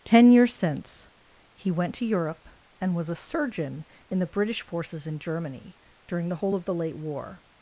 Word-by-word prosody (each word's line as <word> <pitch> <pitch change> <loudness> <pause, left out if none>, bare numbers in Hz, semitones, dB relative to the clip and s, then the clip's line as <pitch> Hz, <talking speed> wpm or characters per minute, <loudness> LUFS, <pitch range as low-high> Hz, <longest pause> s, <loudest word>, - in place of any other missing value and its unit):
Ten 235 +2 +10
years 245 0 +8
since, 170 - -4 0.4
he 190 - -4
went 180 0 -1
to 240 - -3
Europe, 165 -7 -2 0.3
and 185 -1 0
was 170 -1 -3
a 170 - -3
surgeon 165 - -4 0.2
in 190 - -2
the 185 - +1
British 205 +6 -2
forces 165 -2 -7
in 155 -1 -6
Germany, 160 +1 -7 0.3
during 175 0 -3
the 180 - -3
whole 195 +4 -1
of 185 -3 -2
the 190 -2 -2
late 160 -2 -4
war. 155 -2 -9
175 Hz, 190 wpm, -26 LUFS, 160-200 Hz, 0.4 s, Ten